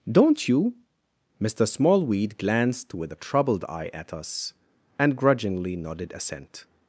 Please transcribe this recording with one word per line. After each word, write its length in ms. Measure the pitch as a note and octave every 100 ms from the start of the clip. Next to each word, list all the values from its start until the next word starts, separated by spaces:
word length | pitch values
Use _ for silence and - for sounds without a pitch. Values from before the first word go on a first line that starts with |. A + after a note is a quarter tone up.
| -
Don't 380 | A#2 D4+ D4 -
you?" 260 | C3 A3+ A#3+ _ _ _ _ _ _
Mister 260 | A2 -
Smallweed 760 | G#2+ - D3+ G3 D3 G2+ G#2+ G#2+
glanced 560 | A2+ A2+ A#2+ A#2+ -
with 160 | F2+ D#2+
a 100 | D#2
troubled 420 | - C#3 C#3 G2
eye 260 | - E2 -
at 200 | D#2+ D#2+
us 400 | D#2+ F2 - - _ _ _ _ -
and 180 | D3
grudgingly 600 | B2+ C3+ C3 G#2+ F#2 F2+
nodded 380 | F2+ D#2+ E2 F2+
assent. 520 | - - C#2+ C2+ - - _